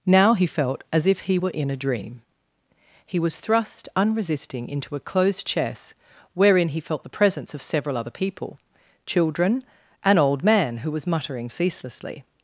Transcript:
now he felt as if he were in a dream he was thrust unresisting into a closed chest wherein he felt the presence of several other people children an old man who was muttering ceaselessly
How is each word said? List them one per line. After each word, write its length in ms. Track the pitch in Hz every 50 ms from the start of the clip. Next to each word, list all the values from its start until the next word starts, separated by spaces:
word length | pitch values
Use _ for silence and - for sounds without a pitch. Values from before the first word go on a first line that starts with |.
| _
now 280 | 180 185 190 196 220 233
he 140 | 175 185
felt 360 | 160 - - 139 127 135 - - _
as 140 | - 160 151
if 160 | 190 196 -
he 160 | - - 190
were 140 | 180 175 185
in 200 | - 151 143 139
a 60 | 139
dream 460 | 127 131 135 127 107 95 110 127 120 _ _ _ _ _ _ _ _ _ _ _ _ _ _ _ _ _
he 140 | _ - 175
was 160 | 165 165 -
thrust 520 | - - - - 226 220 - - - - - _
unresisting 720 | 185 202 214 220 220 196 160 156 143 - - - 120 123 -
into 260 | 143 143 - - 147
a 40 | 139
closed 460 | _ - - 185 185 196 190 - -
chest 480 | - - 170 135 - 117 - - - - _ _ _ - - - _ _
wherein 360 | 175 196 202 190 180 170 160
he 100 | 139 160
felt 240 | - - 160 143 _
the 60 | 139
presence 440 | - - 208 196 - 147 120 - -
of 80 | 143
several 360 | - - - 151 143 151 131
other 120 | 120 113 117
people 500 | - - - - - - 120 - - _ _ _ _ _ _ _ _ _ _
children 580 | - - 180 170 160 147 165 175 190 233 262 - _ _ _ _ _ _ _ -
an 140 | 196 202
old 260 | 180 147 139 139 135 147
man 340 | 202 220 208 156 123 117
who 140 | 113 113 156
was 160 | 151 156 -
muttering 420 | 175 170 156 - - 139 120 117 117
ceaselessly 760 | - - 175 185 - - - 123 - - - - - - - _ _ _